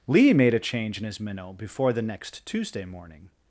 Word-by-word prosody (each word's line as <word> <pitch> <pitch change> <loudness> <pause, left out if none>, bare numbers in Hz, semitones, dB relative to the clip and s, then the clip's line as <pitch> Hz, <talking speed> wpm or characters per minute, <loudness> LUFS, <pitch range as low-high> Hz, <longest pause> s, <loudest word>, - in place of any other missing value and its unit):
Lee 275 +1 +7
made 125 -3 +5
a 115 - +3
change 110 -3 -4
in 100 - -9
his 105 -3 -8
minnow 95 -3 -10
before 115 +5 -2
the 115 - -3
next 110 -3 -9
Tuesday 215 - -6
morning. 90 -1 -18
110 Hz, 205 wpm, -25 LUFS, 95-120 Hz, -, Lee